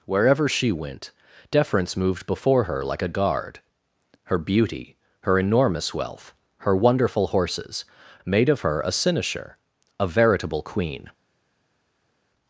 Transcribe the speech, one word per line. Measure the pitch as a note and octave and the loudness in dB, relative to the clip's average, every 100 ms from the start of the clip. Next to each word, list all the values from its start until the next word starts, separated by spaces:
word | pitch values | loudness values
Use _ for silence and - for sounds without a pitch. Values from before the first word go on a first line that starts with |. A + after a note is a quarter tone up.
Wherever | - F#2+ A#2 C#3+ D3 | 0 2 4 4 0
she | - B2 | 0 0
went | D#2+ D2+ C2 - _ _ - - | -2 -6 -10 -16 _ _ -20 -2
deference | D3 D3 G2+ F2+ F#2 | 0 2 0 0 0
moved | F#2 F2 | -2 -2
before | - F#2+ C3+ C3 | -6 -2 2 2
her | F#2+ C#2 | 0 -4
like | C2+ C#2 | -4 -4
a | F#2 | -4
guard; | F#2+ G2 C2+ - - _ _ _ _ _ _ | -2 -2 -2 -6 -18 _ _ _ _ _ _
her | - F2+ | -4 -4
beauty, | D#2+ G2+ A2 C2+ A#1+ _ _ _ | 2 2 2 -2 -14 _ _ _
her | - F#2+ | 0 2
enormous | F#2+ A2+ C3 D#2+ - | 4 2 2 0 -4
wealth, | D#2+ B1 - - _ _ _ | -6 -6 -8 -20 _ _ _
her | - | 0
wonderful | F#2+ A#2 B2+ A#2 A2 F#2+ | 4 4 4 0 0 0
horses, | G2 F2 - - - - _ - - | 0 0 -4 -10 -14 -16 _ -20 -12
made | - G2 C3 | -2 2 2
of | C#3+ | 2
her | E2 D2+ | 0 -2
a | - | -2
cynosure, | - F3+ D#3+ - - - - _ _ _ - | -2 -2 -2 -4 -8 -12 -20 _ _ _ -4
a | G2 | 0
veritable | E2+ A#2 F#2+ E2+ D#2 | 4 4 4 0 -6
queen. | - G#2+ E2+ C2 - _ _ _ _ _ _ _ _ _ _ _ _ _ | -4 -4 -4 -6 -14 _ _ _ _ _ _ _ _ _ _ _ _ _